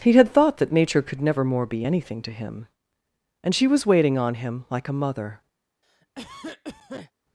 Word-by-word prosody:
He 235 Hz, 0 st, +5 dB
had 255 Hz, -2 st, +8 dB
thought 290 Hz, +3 st, +4 dB
that -, -, -1 dB
Nature 160 Hz, -2 st, +2 dB
could 135 Hz, -, -11 dB
never 150 Hz, -2 st, 0 dB
more 125 Hz, -2 st, -2 dB
be 115 Hz, +1 st, -6 dB
anything 135 Hz, -7 st, -4 dB
to 115 Hz, -, -10 dB
him; 110 Hz, 0 st, -13 dB, 0.8 s
and 180 Hz, +2 st, -1 dB
she 265 Hz, +5 st, +3 dB
was 280 Hz, -3 st, +1 dB
waiting 160 Hz, -9 st, +4 dB
on 120 Hz, -1 st, -2 dB
him 120 Hz, +1 st, -9 dB
like 125 Hz, +2 st, -6 dB
a 140 Hz, -, -5 dB
mother. 110 Hz, -7 st, -6 dB
135 Hz, 170 wpm, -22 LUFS, 120-180 Hz, 0.8 s, had